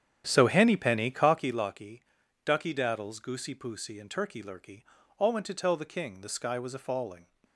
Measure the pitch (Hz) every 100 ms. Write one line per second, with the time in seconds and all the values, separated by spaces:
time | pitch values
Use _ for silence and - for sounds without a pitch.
0 | _ _ - - 120 170 233 202 127 113
1 | 117 - 151 160 135 117 101 - 104 117
2 | _ _ _ _ - 151 170 135 123 110
3 | 104 110 - 127 - 127 123 104 - 104
4 | 104 - 202 117 101 95 - 101 _ _
5 | _ _ 208 226 196 185 185 165 151 185
6 | 147 95 101 - 120 123 127 127 - 131
7 | 117 87 87 _ _